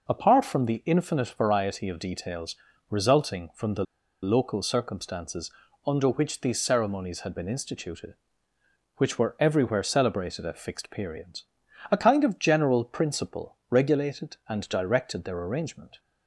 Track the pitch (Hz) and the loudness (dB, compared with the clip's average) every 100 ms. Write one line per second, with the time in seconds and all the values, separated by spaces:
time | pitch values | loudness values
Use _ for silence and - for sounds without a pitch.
0 | - 127 196 262 - 143 117 113 - 170 | -4 2 6 6 4 0 0 0 2 2
1 | - 156 120 - 107 101 98 - 98 85 | 2 -2 -2 0 2 2 0 -4 -6 -4
2 | 92 90 - 87 82 - _ _ _ 104 | -6 -6 -6 -8 -8 -12 _ _ _ 0
3 | 98 143 - 95 85 - 110 104 95 _ | 4 4 2 -8 -10 -6 -4 -2 -4 _
4 | _ _ 95 120 127 104 92 120 117 95 | _ _ 2 2 2 -4 -2 -4 -4 -10
5 | - 90 82 87 82 - _ _ - 143 | -8 -10 -8 -10 -10 -16 _ _ -4 2
6 | 135 123 151 - 127 113 - 127 107 98 | 2 2 -2 -2 -4 -2 2 2 2 -2
7 | 92 87 98 90 87 131 - 127 92 82 | -6 -6 -8 -6 -6 -6 -6 -10 -10 -10
8 | 85 - _ _ _ _ _ _ _ _ | -12 -18 _ _ _ _ _ _ _ _
9 | 135 - 113 - 156 151 120 107 - 143 | -2 2 -2 2 4 4 4 2 2 2
10 | 123 98 90 - 85 80 - - - - | 2 0 -6 -6 -8 -8 -12 -12 -12 -8
11 | 92 80 - - _ _ _ - - 190 | -8 -8 -12 -18 _ _ _ -20 -2 4
12 | 220 294 285 175 - 156 143 123 117 - | 4 4 2 0 2 4 4 2 0 -2
13 | 156 - - - - _ _ 123 143 143 | -2 -2 -6 -8 -12 _ _ 2 4 2
14 | 143 147 151 - - 107 - 101 92 123 | 0 -8 -14 -16 -8 -6 -2 -4 0 0
15 | - 95 - 90 87 135 160 - - - | 0 -8 -6 -6 -4 -4 -6 -10 -20 -20
16 | _ _ | _ _